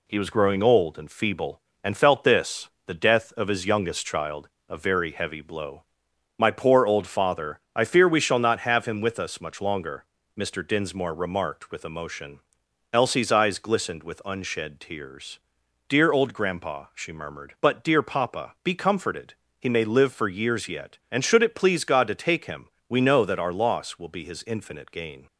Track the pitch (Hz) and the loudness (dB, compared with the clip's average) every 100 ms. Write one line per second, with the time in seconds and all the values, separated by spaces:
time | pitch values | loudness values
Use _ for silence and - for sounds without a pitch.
0 | _ 104 92 113 98 98 113 117 82 78 | _ -4 -2 2 2 4 6 6 4 -6
1 | 78 - 107 85 76 - _ _ 98 101 | -16 -4 -4 -2 -6 -8 _ _ -6 4
2 | 147 139 135 107 - - - _ - 87 | 4 6 6 4 2 -10 -14 _ -12 0
3 | 110 113 - - 101 98 92 107 90 85 | 4 4 2 -6 -4 -2 0 0 0 -6
4 | - 80 76 73 - _ _ 85 95 92 | -6 -4 -4 -8 -14 _ _ -6 0 0
5 | 85 80 82 78 73 80 73 71 _ _ | -2 -6 -8 -8 -12 -10 -10 -12 _ _
6 | _ _ _ - 110 104 127 127 104 104 | _ _ _ 0 0 2 4 6 6 2
7 | 95 - 95 85 76 76 _ - 117 180 | 0 -2 -2 -2 -8 -10 _ -4 2 4
8 | 180 160 - 127 117 110 120 120 120 107 | 4 4 2 2 2 0 0 0 0 -2
9 | 113 107 85 - 82 - 98 101 80 67 | -2 -4 -8 -8 -14 -6 -4 -2 -4 -10
10 | _ _ _ - 98 - 85 104 95 92 | _ _ _ -8 -6 -6 -2 -2 -2 -4
11 | 87 80 87 95 85 - - - 82 82 | -6 -4 -4 -2 -4 -6 -14 -14 -10 -10
12 | 82 - 71 71 _ _ _ _ _ 117 | -10 -12 -14 -18 _ _ _ _ _ 2
13 | 127 135 110 110 107 90 104 110 - 82 | 2 0 2 4 4 0 -2 -2 -2 -10
14 | 80 78 98 98 90 - 78 73 - 80 | -12 -12 -8 -8 -6 -8 -10 -12 -14 -14
15 | 67 69 - - _ _ _ _ _ 139 | -14 -16 -18 -20 _ _ _ _ _ 2
16 | 160 139 131 - 98 90 85 71 71 - | 4 2 0 -2 -4 -4 -8 -10 -14 -16
17 | - 80 73 73 71 _ 151 - - 156 | -14 -12 -12 -14 -18 _ 2 2 2 2
18 | - 143 123 82 67 _ 185 180 190 202 | 2 -4 -4 -6 -12 _ -6 0 0 0
19 | - 78 - - _ _ 127 120 107 120 | -4 -8 -14 -20 _ _ 0 0 4 4
20 | 139 - 107 92 117 113 92 78 71 _ | 2 0 -6 -2 -4 -4 -6 -10 -12 _
21 | _ 117 - 226 226 - 185 170 - 135 | _ -4 4 6 4 2 2 2 2 2
22 | 113 101 - 170 - 76 60 _ _ 123 | 2 -2 -2 -2 -4 -14 -16 _ _ 2
23 | 131 139 95 90 87 90 117 85 - - | 4 4 2 -2 -2 0 -2 -2 -6 -14
24 | 85 87 76 82 - 110 - 73 67 87 | -12 -12 -12 -12 -8 -8 -8 -16 -12 -12
25 | 80 67 67 | -12 -14 -20